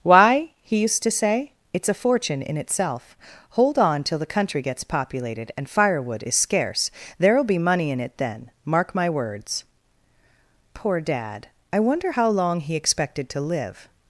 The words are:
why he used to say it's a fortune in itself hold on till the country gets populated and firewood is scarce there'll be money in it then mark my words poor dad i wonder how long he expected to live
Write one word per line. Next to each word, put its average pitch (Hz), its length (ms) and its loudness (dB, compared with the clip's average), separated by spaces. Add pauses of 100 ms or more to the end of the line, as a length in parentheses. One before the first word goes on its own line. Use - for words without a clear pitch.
why 220 500 6 (100)
he 220 140 -2
used 214 260 0
to 226 80 0
say 226 400 -2 (220)
it's - 140 -2
a 208 60 2
fortune 226 480 0
in 151 160 -4
itself 147 580 -4 (360)
hold 277 260 2
on 156 260 4
till 160 140 -2
the 156 160 -6
country 196 300 -2
gets 127 240 -6
populated 120 720 -6
and 139 120 -8
firewood 147 540 0
is - 140 -4
scarce - 560 0 (260)
there'll 220 260 4
be 208 140 2
money 170 320 2
in 131 100 -2
it 123 180 -6
then 117 340 -6 (120)
mark 160 300 0
my 175 160 0
words 117 540 -6 (1120)
poor 180 260 -2
dad 117 460 -6 (260)
i 196 60 2
wonder 311 320 0
how 233 200 2
long 180 300 2
he 156 160 -4
expected 147 540 -2
to 143 120 -4
live 143 460 -6 (220)